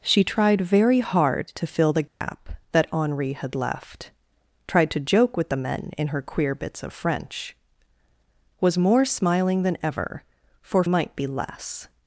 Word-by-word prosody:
She 200 - +5
tried 210 +1 +3
very 205 +7 +5
hard 175 - +1
to 170 - -6
fill 155 0 +2
the 160 - +2
gap 150 - -10 0.2
that 160 -1 +4
Henri 145 -3 -2
had 135 -2 -8
left 130 -2 -6 0.6
tried 165 -3 +4
to 150 - -2
joke 220 - +4
with 165 -2 -2
the 135 - -1
men 130 -1 -5
in 150 0 -1
her 145 -1 -4
queer 140 0 -2
bits - - -9
of - - -10
French; - - -5 1.0
was 180 -1 +3
more 220 +9 +5
smiling 185 -6 +1
than 185 -3 +1
ever, 155 -1 -4 0.4
for 185 -2 +2
might 175 -1 0
be 140 - -3
less. 135 0 -7
170 Hz, 165 wpm, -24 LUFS, 145-190 Hz, 1.0 s, She